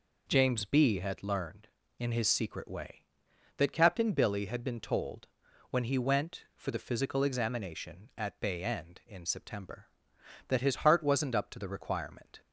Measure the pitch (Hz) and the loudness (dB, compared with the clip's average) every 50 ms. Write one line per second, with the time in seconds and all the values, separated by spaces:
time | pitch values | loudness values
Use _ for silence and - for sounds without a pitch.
0 | _ _ _ _ _ - - 135 131 131 123 107 - - - 151 156 123 104 92 | _ _ _ _ _ 2 4 4 4 4 2 -2 -2 2 4 6 6 6 4 2
1 | 92 98 95 - - 101 101 95 87 82 90 - - _ _ _ _ _ _ _ | -2 -4 -4 -4 -2 0 0 0 0 -4 -10 -14 -20 _ _ _ _ _ _ _
2 | 120 120 117 120 110 - - - 113 104 - 92 - - 92 87 73 - - - | -4 0 0 0 2 2 2 0 -2 -2 -4 -8 -8 -6 -8 -8 -8 -8 -12 -20
3 | _ _ _ _ _ _ _ _ _ _ _ - 143 139 - - 165 180 - - | _ _ _ _ _ _ _ _ _ _ _ 0 0 0 4 4 4 4 6 4
4 | 226 226 170 143 123 104 101 101 101 95 113 123 120 127 120 117 - - 123 101 | 0 2 4 4 4 4 2 0 -2 -2 -4 -4 -4 -4 -6 -6 -4 -2 -2 -2
5 | 78 69 82 - - _ _ _ _ _ _ - - _ - 127 117 117 135 131 | 0 -4 -8 -10 -16 _ _ _ _ _ _ -20 -12 _ -2 -2 0 0 0 0
6 | 120 135 139 139 151 170 - - - _ _ _ - - 113 113 - - 127 110 | 2 2 2 0 0 -4 -10 -18 -20 _ _ _ -6 -4 -4 -4 -4 -2 -2 -2
7 | - - - 135 139 143 127 123 113 113 123 117 101 90 80 - - - 78 87 | -2 -2 0 0 0 0 0 0 -2 -2 -2 -4 -4 -6 -8 -8 -10 -10 -12 -16
8 | 104 - _ - 107 101 - _ - 101 90 85 87 113 120 92 85 85 87 - | -18 -18 _ -6 -6 -6 -4 _ -2 -2 -2 -2 -2 -2 -2 -4 -6 -10 -18 -20
9 | _ - 107 92 85 - - 92 _ - - 101 98 - - - - _ _ _ | _ -14 -12 -8 -6 -6 -6 -6 _ -8 -8 -8 -8 -10 -12 -16 -16 _ _ _
10 | _ _ _ _ - - - - - - 131 120 123 139 123 - - 151 165 170 | _ _ _ _ -20 -20 -20 -20 -4 -2 -2 2 2 0 0 4 6 6 6 6
11 | - 143 143 139 151 135 117 107 - _ - 107 104 87 98 95 - - 98 85 | 4 2 2 2 2 0 0 0 -2 _ -8 -8 -6 -6 -6 -6 -2 -2 -2 -2
12 | 76 76 85 - - _ - - _ _ | -2 -8 -12 -16 -20 _ -20 -20 _ _